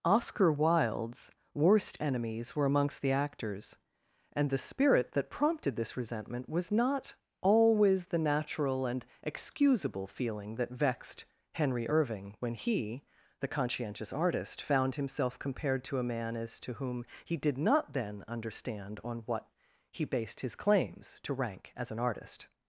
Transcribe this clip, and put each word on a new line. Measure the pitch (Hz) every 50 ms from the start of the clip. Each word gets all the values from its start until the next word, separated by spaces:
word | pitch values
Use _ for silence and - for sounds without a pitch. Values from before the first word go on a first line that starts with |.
| -
Oscar | 170 190 240 - - - - 196 165
Wilde's | 151 139 151 160 170 165 131 113 110 117 110 117 120 - - - _ _ _ _ _
worst | 147 147 180 214 214 - - - -
enemies | - 147 131 120 120 113 110 113 117 - -
were | 151 143
amongst | 139 143 143 143 143 - - -
the | 135
actors, | 135 139 143 143 - - - 107 101 98 - - - _ _ _ _ _ _ _ _ _ _ _ -
and | - 151 139
the | 139
spirit | 131 - - - - 269 294 202 131 - -
that | - 143 131 _
prompted | - - 294 302 339 294 - 147 113
this | 113 113 - -
resentment | 131 120 107 120 107 104 - 117 123 127 -
was | 151 170 175 -
not | 208 220 240 262 285 269 - - - _ _ _ _ _
always | - 190 214 226 226 226 226 208 208 196 190 190 175
the | _ -
natural | 165 160 151 147 151 151 - - - 147 135 131 131 131
and | 123 123 131 - _ - _
excusable | - 151 - - - - - - 285 285 269 208 - - - 95 98
feeling | - - - 127 117 107 104 101 107 113
that | 113 120 -
vexed | 127 120 151 131 127 - - - - - - _ _ _ _ _
Henry | _ - 156 135 127 120 117
Irving | - 147 160 147 117 113 98 98 101 107 _
when | - 117 117
he, | - - 233 233 160 110 104 113 135 _ _ _ _ _ _ _ _
the | -
conscientious | 135 - 151 127 120 - - 120 104 104 - 110 -
artist, | 95 139 165 180 135 101 98 - - - -
found | - 143 131 131 131 127
himself | 147 139 135 - - 135 123 -
compared | - - 147 131 - - 143 131 131 -
to | - 139 131
a | 123
man | 120 120 117 117 113 117
as | 117 113 113 - -
to | - - 120
whom | - 139 127 123 123 120 - - - -
he | - 175
did | 147 - 151 127 127
not | 151 202 269 311 - - 127
then | 139 110 104 104 101 -
understand | - 117 117 104 113 - - - - 110 104 98 101 107 104 -
on | 120 117 117 110
what | - 117 110 - _ _ _ _ _ _ _ _ _
he | - - 156
based | - - 123 113 - - -
his | - 120 -
claims | - - 202 208 185 123 90 - - - - - - -
to | - 139
rank | 123 131 110 95 - - - _
as | - 123 -
an | 113 113
artist. | 120 123 110 - - - - - - _ _ _ _